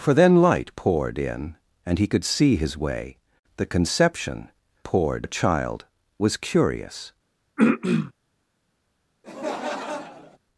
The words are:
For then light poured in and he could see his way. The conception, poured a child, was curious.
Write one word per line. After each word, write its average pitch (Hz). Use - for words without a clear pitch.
For 143
then 180
light 127
poured 73
in 69
and 87
he 101
could 101
see 143
his 76
way. 65
The 98
conception, 85
poured 69
a -
child, 65
was 104
curious. 62